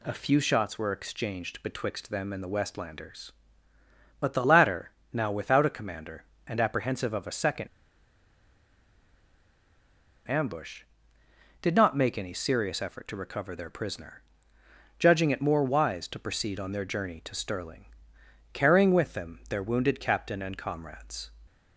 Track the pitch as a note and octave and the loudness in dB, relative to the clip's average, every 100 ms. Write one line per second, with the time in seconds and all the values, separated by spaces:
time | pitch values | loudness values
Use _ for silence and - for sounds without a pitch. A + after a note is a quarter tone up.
0 | - - - C#3+ - B2 G#2 - G#2+ F#2+ | -8 -8 2 2 4 2 0 -2 -2 -2
1 | - - G#2+ F#2 E2+ - - - G#2+ - | -8 -6 -6 -4 -10 -8 -8 -4 -6 -6
2 | - G2+ G2 G2 F#2 G#2 G2 - E2+ D#2 | -6 -6 -4 -6 -4 -2 -2 -6 -10 -10
3 | D#2+ - - _ _ _ _ _ _ - | -14 -16 -18 _ _ _ _ _ _ -20
4 | - _ C#3 - B2 E3 C3 E2+ - _ | -20 _ 0 2 6 8 8 2 -8 _
5 | _ A#2 G#2+ G#2 G2+ C3+ D3 - G#2 E2 | _ -4 -2 -2 4 4 4 -2 -10 -10
6 | D#2+ D#2+ - _ - A#2 A2 - A#2 B2+ | -12 -14 -18 _ -6 0 0 0 -2 -2
7 | A#2+ G#2 F#2+ - D#3 - - _ _ _ | -2 -2 -6 -2 -2 -2 -10 _ _ _
8 | _ _ _ _ _ _ _ _ _ _ | _ _ _ _ _ _ _ _ _ _
9 | _ _ _ _ _ _ _ _ _ _ | _ _ _ _ _ _ _ _ _ _
10 | _ _ - C#3+ C3+ E2 D#2 - _ _ | _ _ -2 -2 0 -6 -12 -16 _ _
11 | _ _ _ _ _ _ F3 F3+ G#3 C#3 | _ _ _ _ _ _ 2 4 4 4
12 | B2+ A2 F#2 F2 - B2+ G2+ E2+ F#2+ - | 2 0 -8 -6 0 0 0 -2 -6 -8
13 | - G2+ F#2 G#2+ F#2+ F2 E2 - G#2 - | -10 -8 -6 -6 -6 -8 -10 -6 -6 -6
14 | D#2 - _ _ _ _ _ - - _ | -14 -20 _ _ _ _ _ -20 -20 _
15 | E3+ D#3+ D#3+ C3+ C#3+ D3 C3+ C#3+ C#3+ F2+ | 6 6 4 2 2 4 4 2 2 -2
16 | - A2 A2 - A2 G2 F#2+ G2+ F#2+ G#2+ | -8 -8 -8 -4 -4 -4 -4 -4 -4 -4
17 | F#2+ E2 - - - G2+ D#2+ F2+ - - | -6 -8 -12 -10 -6 -6 -6 -14 -20 -20
18 | - - - - _ - C#3 F#3 G3 F3+ | -20 -20 -20 -20 _ 2 6 8 8 6
19 | C#3+ - E2+ E2 - G#2 G2 B2 C3 B2+ | 2 -4 -8 -14 -6 -4 0 2 2 0
20 | - G2+ - G2+ F#2+ F#2+ G#2 E2+ D#2+ - | 0 0 0 -6 -6 -6 -6 -6 -10 -14
21 | - - - - - _ _ | -14 -14 -14 -18 -20 _ _